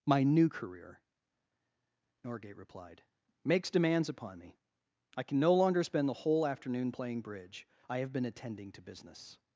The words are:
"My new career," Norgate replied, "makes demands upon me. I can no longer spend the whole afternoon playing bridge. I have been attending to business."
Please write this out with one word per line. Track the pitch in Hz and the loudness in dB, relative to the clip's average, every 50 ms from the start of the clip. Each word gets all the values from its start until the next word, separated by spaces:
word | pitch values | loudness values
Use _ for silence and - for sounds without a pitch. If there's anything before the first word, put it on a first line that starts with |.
| _ | _
"My | 147 139 139 135 | 4 4 6 6
new | 139 151 165 165 156 | 6 6 6 6 4
career," | - - 120 92 90 87 85 87 - - _ _ _ _ _ _ _ _ _ _ _ _ _ _ _ _ _ _ _ _ _ _ _ _ - | 2 -4 -10 -10 -12 -14 -16 -18 -20 -20 _ _ _ _ _ _ _ _ _ _ _ _ _ _ _ _ _ _ _ _ _ _ _ _ -12
Norgate | 123 120 110 104 101 101 | -10 -10 -10 -10 -14 -16
replied, | - 95 _ - 98 87 85 85 - _ _ _ _ _ _ _ _ _ | -18 -18 _ -16 -18 -16 -16 -20 -20 _ _ _ _ _ _ _ _ _
"makes | 131 170 190 - - | 2 2 2 2 2
demands | - 180 165 160 165 165 156 151 | 2 4 4 4 4 2 0 0
upon | 139 - 120 101 95 87 | -4 -10 -12 -12 -12 -14
me. | 87 85 - _ _ _ _ _ _ _ _ _ _ _ - | -18 -20 -20 _ _ _ _ _ _ _ _ _ _ _ -10
I | 127 127 | -10 -6
can | - 147 135 | 0 0 4
no | 147 170 180 | 6 6 6
longer | 180 190 185 180 180 | 6 6 4 4 2
spend | 170 - - 156 139 | 0 0 0 0 0
the | 139 120 | 0 -2
whole | - - 156 156 160 160 | -2 0 2 2 2 2
afternoon | 143 135 - - 131 123 123 127 127 | 0 -2 -4 -4 -4 -2 -2 -2 -2
playing | 123 - 127 123 120 117 | -4 -4 -6 -6 -6 -6
bridge. | 107 110 104 95 90 92 95 - - _ _ _ _ - | -6 -8 -10 -10 -12 -14 -18 -18 -20 _ _ _ _ -6
I | 127 127 | -4 -4
have | 131 135 131 | -4 -4 -2
been | 135 123 | -2 -2
attending | 120 110 - - 120 110 98 101 98 92 | -2 -4 -8 -10 -10 -8 -8 -10 -14 -14
to | - | -16
business." | 90 98 98 - - 87 - - - - - _ _ _ _ | -18 -16 -16 -16 -18 -20 -20 -20 -20 -20 -20 _ _ _ _